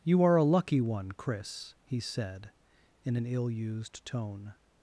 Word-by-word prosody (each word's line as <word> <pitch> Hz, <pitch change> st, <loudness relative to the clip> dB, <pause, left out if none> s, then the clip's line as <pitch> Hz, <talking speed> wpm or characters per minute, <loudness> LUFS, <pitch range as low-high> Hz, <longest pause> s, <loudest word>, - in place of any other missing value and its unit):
"You 180 Hz, +2 st, +6 dB
are 175 Hz, -1 st, +9 dB
a 165 Hz, -, +7 dB
lucky 150 Hz, -3 st, +5 dB
one, 105 Hz, -5 st, -3 dB
Chris," 105 Hz, 0 st, -7 dB
he 130 Hz, -4 st, -4 dB
said, 105 Hz, -4 st, -6 dB, 0.5 s
in 125 Hz, -, -1 dB
an 120 Hz, -1 st, 0 dB
ill 120 Hz, 0 st, -1 dB
used 110 Hz, 0 st, -7 dB
tone. 105 Hz, -3 st, -7 dB
120 Hz, 160 wpm, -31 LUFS, 105-135 Hz, 0.5 s, are